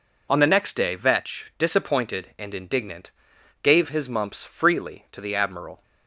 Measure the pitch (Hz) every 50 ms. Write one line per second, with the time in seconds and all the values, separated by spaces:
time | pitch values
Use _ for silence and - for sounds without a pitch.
0 | _ _ _ _ _ - 135 147 147 147 180 202 - - - - 98 90 90 90
1 | 107 131 120 98 - - - - - - _ _ 160 165 - 196 - - 147 127
2 | 120 - 101 95 - - _ - 107 104 98 95 92 90 135 131 107 101 85 87
3 | - - _ _ _ _ _ _ _ _ _ _ - 143 151 170 175 - 143 156
4 | 139 127 120 110 104 101 - - - - - - 160 170 175 143 92 78 80 -
5 | _ _ - - 101 104 101 101 101 95 92 87 87 80 82 _ _ _ _ _
6 | _